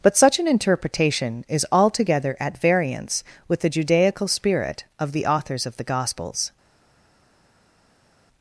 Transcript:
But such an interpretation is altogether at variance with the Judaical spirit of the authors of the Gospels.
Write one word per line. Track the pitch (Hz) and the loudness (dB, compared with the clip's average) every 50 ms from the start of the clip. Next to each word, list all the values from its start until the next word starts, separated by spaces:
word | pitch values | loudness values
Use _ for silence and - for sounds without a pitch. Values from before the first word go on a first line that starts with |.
But | - 202 - | 4 4 6
such | - 262 277 - - | 6 6 6 6 4
an | 339 | 0
interpretation | 330 269 214 - 196 180 - - 151 - - 160 151 135 - 135 117 113 120 - | 2 2 2 4 2 0 0 0 -8 -2 0 0 0 0 -2 -4 -6 -6 -8 -8
is | _ 151 151 - - | _ -4 -4 -2 2
altogether | - 180 202 220 - - 226 175 156 143 135 139 131 - | 4 4 4 4 2 0 0 0 0 0 0 -4 -4 -4
at | 139 143 143 | -6 -8 -6
variance | - - 170 180 185 165 131 123 110 - - - - - - - - _ | 0 2 2 2 2 0 -2 -6 -8 -8 -8 -8 -8 -8 -12 -20 -20 _
with | - 175 - | -4 -2 0
the | - 165 | 0 -2
Judaical | 143 160 160 143 170 170 180 196 190 - 202 | 0 -2 0 2 4 4 4 2 2 -2 -4
spirit | 185 - - - 202 190 147 92 69 - - - _ _ - | -4 -4 -2 -2 -2 -2 0 -2 -6 -8 -10 -16 _ _ -8
of | 151 143 | -8 -4
the | 143 156 - | -4 -4 0
authors | - 151 156 - - 135 123 - | 0 0 -2 -2 -6 -8 -6 -6
of | 127 - | -8 -8
the | - 123 | -10 -6
Gospels. | - 135 127 127 123 - - 85 - - - - - _ _ _ _ _ _ _ _ _ _ _ _ _ _ _ _ _ _ _ _ _ _ _ _ _ _ _ _ _ _ _ _ _ _ _ _ _ _ | -4 -4 -4 -4 -6 -8 -8 -10 -8 -6 -6 -8 -8 _ _ _ _ _ _ _ _ _ _ _ _ _ _ _ _ _ _ _ _ _ _ _ _ _ _ _ _ _ _ _ _ _ _ _ _ _ _